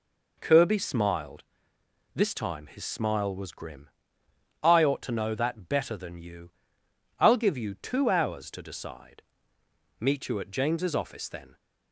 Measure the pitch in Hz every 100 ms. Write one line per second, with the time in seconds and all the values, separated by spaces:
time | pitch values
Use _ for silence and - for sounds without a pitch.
0 | _ _ _ _ - 160 170 208 - 120
1 | 104 87 73 71 _ _ _ _ _ _
2 | _ 131 214 - 104 78 76 - - -
3 | 107 107 101 95 95 - 80 71 - _
4 | _ _ _ _ _ _ 160 170 151 139
5 | - 113 110 110 120 107 92 143 - 101
6 | 87 85 85 85 87 _ _ _ _ _
7 | _ _ 170 240 220 131 104 101 - 262
8 | 269 180 123 80 - - 82 - 80 62
9 | 62 - _ _ _ _ _ _ _ _
10 | 123 143 - 107 95 117 143 165 180 139
11 | 87 69 - 76 67 67 _ _ _